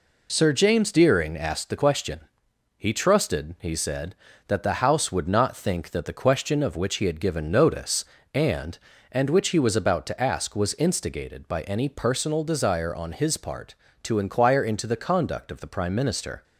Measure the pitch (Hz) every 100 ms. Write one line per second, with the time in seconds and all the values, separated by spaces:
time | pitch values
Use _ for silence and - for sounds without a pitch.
0 | _ _ _ - 160 131 202 226 208 156
1 | 165 95 78 80 78 76 - 104 143 143
2 | - 80 - _ _ _ _ _ 101 110
3 | 175 202 - 78 76 85 85 80 - 71
4 | 82 - - - - 101 104 90 127 -
5 | - 92 80 104 127 - 107 87 - 87
6 | - - 127 139 - 147 131 85 98 -
7 | 95 80 98 82 76 104 165 - - -
8 | - _ _ 135 151 76 78 - - -
9 | _ 127 139 175 - 175 120 104 98 85
10 | - - 127 80 - 104 104 - 170 175
11 | - 73 65 - - 85 - 101 139 -
12 | 117 127 156 151 156 151 117 85 82 -
13 | 85 82 156 - - 64 - - _ _
14 | - 110 98 - 123 139 110 107 110 117
15 | - 180 101 69 - 73 76 - 87 101
16 | 135 92 - - _